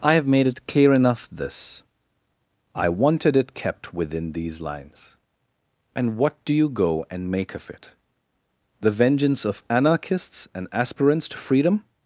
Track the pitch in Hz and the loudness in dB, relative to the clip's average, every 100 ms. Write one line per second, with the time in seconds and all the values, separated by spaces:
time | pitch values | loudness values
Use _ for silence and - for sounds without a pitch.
0 | 151 160 139 135 131 127 - 147 139 135 | 4 2 4 2 2 -2 -2 4 6 6
1 | 127 120 - 78 67 - - - _ _ | 2 0 -8 -10 -8 -8 -10 -14 _ _
2 | _ _ _ _ _ _ _ - 87 87 | _ _ _ _ _ _ _ -2 -2 2
3 | 139 160 156 135 127 - 110 - - 85 | 2 4 4 2 0 -6 -6 -6 -10 -6
4 | 80 80 82 80 82 80 78 73 71 - | -4 -4 -6 -6 -6 -8 -10 -10 -14 -20
5 | - _ _ _ _ _ _ _ _ - | -20 _ _ _ _ _ _ _ _ -4
6 | 120 110 147 _ - 151 151 117 87 80 | -4 0 -2 _ -2 0 0 2 0 0
7 | - 90 90 95 95 95 - - - _ | -4 -8 -4 -4 -4 -10 -14 -20 -20 _
8 | _ _ _ _ _ _ _ _ 107 104 | _ _ _ _ _ _ _ _ -2 2
9 | 123 139 139 135 104 - _ 120 147 165 | 2 4 2 0 -2 -6 _ 2 2 2
10 | - 185 - - - 92 92 113 127 - | -2 -6 -4 -14 -12 -10 -6 -4 -4 2
11 | 139 160 - - - 135 160 208 _ _ | 2 2 -4 -14 0 2 2 0 _ _